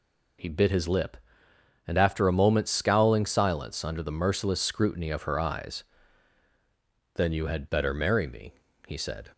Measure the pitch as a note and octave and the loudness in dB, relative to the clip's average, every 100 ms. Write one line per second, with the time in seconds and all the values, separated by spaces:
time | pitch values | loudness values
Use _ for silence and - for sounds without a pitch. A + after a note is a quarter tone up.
0 | _ _ _ _ F2+ D#2 G2 F#2 E2+ F#2 | _ _ _ _ -10 0 2 2 0 -2
1 | - - _ _ _ _ _ _ - F2 | -2 -10 _ _ _ _ _ _ -2 4
2 | G2 - F#2+ F#2 G2+ A2 G#2 - - G2+ | 4 4 2 6 4 4 0 -2 2 4
3 | A2 A2 G#2 - G2+ D#2 A#1+ - D#2 D#2+ | 6 4 2 2 2 0 -6 -8 -6 -4
4 | D#2 D#2 F2+ F#2+ G2+ F#2 - - G#2+ - | -4 -2 -2 0 -2 -2 -4 0 0 0
5 | D#2+ D2 - D2 D#2+ - - - - _ | -4 -4 -2 -2 -2 -4 -10 -14 -16 _
6 | _ _ _ _ _ _ _ _ _ _ | _ _ _ _ _ _ _ _ _ _
7 | _ - F2 D#2+ D#2 D#2+ C#2 D#2 C#2 C#2+ | _ -2 0 0 -2 -4 -4 -2 -2 -2
8 | D#2+ A2 D2 G#1+ G#1 _ _ _ - D2+ | 0 0 -2 -8 -18 _ _ _ -14 -10
9 | - G#1 - | -8 -10 -14